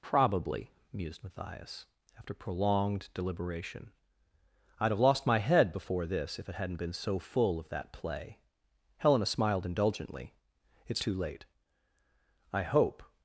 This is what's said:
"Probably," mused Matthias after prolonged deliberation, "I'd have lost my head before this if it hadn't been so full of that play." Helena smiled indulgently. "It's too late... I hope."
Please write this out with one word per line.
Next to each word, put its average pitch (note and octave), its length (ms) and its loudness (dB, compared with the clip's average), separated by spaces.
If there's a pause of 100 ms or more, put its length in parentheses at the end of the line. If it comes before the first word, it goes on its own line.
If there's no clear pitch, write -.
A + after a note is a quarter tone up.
"Probably," F#2+ 680 2 (200)
mused E2+ 320 -6
Matthias - 640 -12 (320)
after - 160 -12
prolonged G2+ 800 0
deliberation, F2 800 -6 (840)
"I'd A2 120 2
have G2+ 80 0
lost C3+ 260 4
my A2+ 140 4
head A#2 320 4
before F2+ 340 -2
this E2 320 -4
if - 120 -10
it F#2 60 -8
hadn't F2+ 220 -4
been E2+ 160 -4
so G2 240 -2
full F#2+ 420 0
of D#2 100 -12
that - 240 -8
play." - 480 -8 (560)
Helena C3 280 4
smiled G#2 400 0
indulgently. F#2 680 -2 (500)
"It's - 160 -4
too G#2 140 0
late... F2+ 320 -4 (1040)
I F#2+ 120 0
hope." A#2+ 380 2 (240)